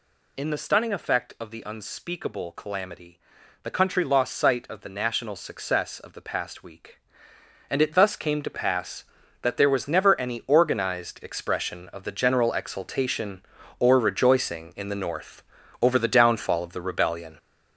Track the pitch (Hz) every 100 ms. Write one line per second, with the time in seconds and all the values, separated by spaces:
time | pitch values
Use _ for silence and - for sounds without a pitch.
0 | _ _ _ - 151 151 - 202 233 190
1 | - 127 - - 113 113 107 110 - -
2 | - 175 131 107 87 - 101 98 92 87
3 | 87 _ _ _ - _ 117 - 190 185
4 | 147 139 127 - 143 123 - 107 95 98
5 | 113 - 113 101 - - - 120 92 -
6 | 87 90 - 95 85 - 90 80 - _
7 | _ _ - - _ _ _ 143 151 -
8 | 208 - 151 151 143 - 101 90 90 -
9 | - _ _ _ 120 - 143 135 - 170
10 | 196 - 123 120 - 151 160 117 95 90
11 | 90 - - - - 92 - 90 90 98
12 | 101 98 127 127 117 90 - - 92 -
13 | 127 - 104 95 _ - - - 123 131
14 | 110 98 127 131 - 82 82 - 101 101
15 | 92 80 - - _ - - - 123 123
16 | 110 123 120 113 - 85 87 90 90 87
17 | 85 85 82 80 _ _ _